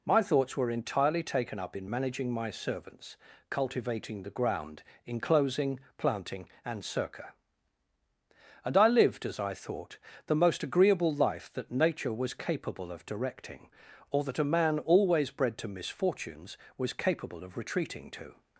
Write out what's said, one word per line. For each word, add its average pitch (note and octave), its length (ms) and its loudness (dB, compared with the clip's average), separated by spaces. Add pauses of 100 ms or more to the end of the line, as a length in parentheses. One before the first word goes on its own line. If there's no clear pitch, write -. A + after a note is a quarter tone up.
My G3 180 4
thoughts C#3 340 2
were B2+ 140 2
entirely C#3+ 500 0
taken B2 380 -2
up F#2 180 -6
in F#2+ 160 -8
managing B2+ 420 -2
my A2+ 200 -2
servants, - 680 -8 (320)
cultivating A#2 760 -4
the G2 60 -8
ground, F2 540 -2 (220)
enclosing, C3+ 760 0 (180)
planting, G2 500 -2 (160)
and A2 200 -6
circa - 500 -6 (1300)
and C3+ 120 0
I G#3 120 8
lived, A3 380 4
as G2+ 120 -4
I G2+ 160 -2
thought, - 460 -10 (260)
the D#3 80 0
most D#3+ 300 4
agreeable F3 500 4
life A2 380 0
that - 180 -8
nature C3+ 420 2
was B2 220 -4
capable A2 560 -6
of F2 160 -10
directing, A2 640 -8 (400)
or C#3+ 140 2
that C3+ 160 -2
a D3+ 40 4
man D#3 360 2
always E3+ 500 4
bred A#2+ 280 0
to - 100 -8
misfortunes F#2+ 920 -6 (180)
was B2+ 160 -2
capable F2+ 520 -4
of F#2+ 120 -12
retreating A2+ 560 -6
to. D2+ 220 -14 (260)